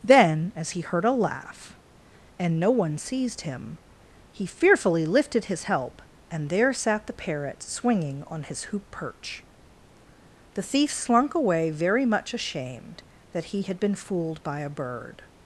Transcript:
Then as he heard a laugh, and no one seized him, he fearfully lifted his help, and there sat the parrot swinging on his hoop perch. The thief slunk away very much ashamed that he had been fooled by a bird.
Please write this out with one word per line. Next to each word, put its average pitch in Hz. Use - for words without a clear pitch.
Then 185
as 160
he 175
heard 180
a 233
laugh, 175
and 165
no 190
one 165
seized 254
him, 143
he -
fearfully 175
lifted 220
his -
help, 139
and 151
there 226
sat 214
the 240
parrot 143
swinging 156
on 160
his -
hoop -
perch. -
The 202
thief 277
slunk 247
away 170
very 180
much -
ashamed 131
that 170
he 202
had 185
been 202
fooled 165
by 143
a 143
bird. 123